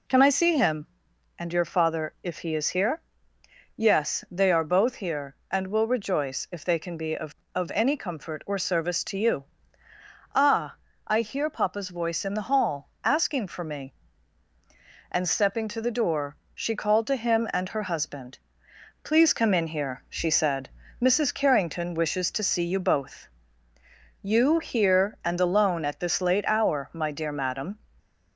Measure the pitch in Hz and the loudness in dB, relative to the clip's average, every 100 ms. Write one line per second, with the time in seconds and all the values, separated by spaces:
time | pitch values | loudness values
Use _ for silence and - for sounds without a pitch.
0 | _ 254 277 277 339 311 175 156 - _ | _ 6 6 6 2 4 2 0 -8 _
1 | _ _ _ _ 175 175 165 185 165 160 | _ _ _ _ -2 0 0 2 2 2
2 | 156 _ 180 160 170 156 147 185 208 320 | -4 _ -8 -6 -4 -2 -2 0 0 -2
3 | _ _ _ _ _ - _ - 220 170 | _ _ _ _ _ -20 _ 0 4 4
4 | 147 - - 175 190 170 156 180 240 - | 0 -8 -8 0 2 2 4 2 2 0
5 | 185 147 143 _ _ 190 190 214 220 240 | -4 -4 -6 _ _ -4 -2 0 0 0
6 | 196 170 139 131 - 165 - 170 180 165 | 0 -2 0 -6 -10 -6 -2 -2 -2 -6
7 | 160 156 175 - _ 185 170 185 240 294 | -4 -4 -6 -10 _ -6 -4 0 0 -2
8 | 196 160 - 156 - 196 - 170 165 170 | -6 -8 -8 -10 -4 -4 -2 -2 0 -4
9 | - 196 226 147 - _ _ _ - - | -6 0 0 0 -6 _ _ _ -20 -20
10 | - - _ - 285 196 156 - _ _ | -20 -20 _ 2 4 2 -2 -12 _ _
11 | - 220 220 269 294 - 190 208 196 175 | -2 -2 0 -2 -4 0 -2 -2 -8 -4
12 | 170 165 196 208 202 269 208 143 - _ | -2 -2 -4 -4 0 2 2 -4 -10 _
13 | 214 302 - 277 190 - 160 147 135 _ | 0 0 0 -2 -4 -6 -6 -6 -8 _
14 | _ _ _ _ _ _ _ _ - - | _ _ _ _ _ _ _ _ -20 -20
15 | _ 180 180 - 202 226 220 226 226 226 | _ -4 -2 0 0 0 -4 -4 -4 0
16 | 202 156 143 - _ - - 214 208 214 | 0 0 -2 -8 _ -10 -6 -2 2 2
17 | 220 269 233 226 233 180 185 220 196 160 | 2 -2 2 2 2 -4 -4 -6 -4 -4
18 | - 143 127 - _ _ _ - - _ | -4 -8 -12 -16 _ _ _ -20 -20 _
19 | - 311 330 - 226 185 160 156 139 127 | 0 4 4 4 2 2 0 -2 -4 -6
20 | _ - 165 - 151 139 131 - - - | _ -4 -2 0 0 0 -6 -20 -20 -2
21 | 254 277 285 - 277 240 175 - 170 165 | 0 2 -2 0 2 2 2 -4 -4 -2
22 | 160 185 180 - - - 170 190 180 151 | -2 -2 -4 -4 -4 -2 -2 0 2 0
23 | 135 - - _ _ _ _ _ _ - | 0 -16 -20 _ _ _ _ _ _ -20
24 | - _ 196 220 269 330 - 240 196 185 | -20 _ 0 2 4 2 0 2 4 4
25 | 202 - 175 175 180 196 202 170 147 - | 2 -2 -4 0 2 4 2 0 -4 -4
26 | 175 - 180 196 - 214 214 147 139 165 | -4 -2 2 2 0 0 2 0 -4 -4
27 | 156 147 156 147 131 135 151 208 _ _ | -4 -2 -4 -2 -4 -4 -6 -8 _ _
28 | _ _ _ | _ _ _